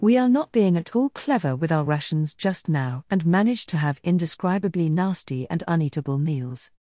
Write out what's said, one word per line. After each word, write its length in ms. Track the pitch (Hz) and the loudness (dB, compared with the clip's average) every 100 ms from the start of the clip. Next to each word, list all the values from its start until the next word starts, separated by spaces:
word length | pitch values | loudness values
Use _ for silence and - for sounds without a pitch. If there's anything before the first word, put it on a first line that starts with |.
We 160 | 208 254 | 4 4
are 120 | 254 | 4
not 260 | 262 - | 2 2
being 240 | 233 196 175 | 2 4 2
at 180 | - | 0
all 140 | 233 269 | 0 0
clever 480 | - - 254 147 131 | -2 -2 0 0 -2
with 160 | 160 | 0
our 100 | 156 | 0
rations 500 | 147 147 - 156 151 | 2 -2 0 -2 -2
just 360 | - 196 180 - | -2 -4 -2 -2
now, 340 | 151 131 123 - | -2 -2 -6 -2
and 160 | 190 165 | 0 2
manage 400 | 185 220 240 - | 4 2 0 -2
to 100 | 160 | -2
have 220 | 147 143 | 0 -2
indescribably 840 | 175 175 165 - 185 196 190 175 165 | 0 0 0 -2 -2 0 -2 0 0
nasty 560 | 160 196 180 - 127 127 | 0 0 -2 -6 -6 -4
and 100 | 165 - | -6 0
uneatable 520 | 170 151 156 143 139 | 0 0 -2 -4 -2
meals! 520 | 156 139 123 123 - _ _ | -2 -4 -6 -10 -12 _ _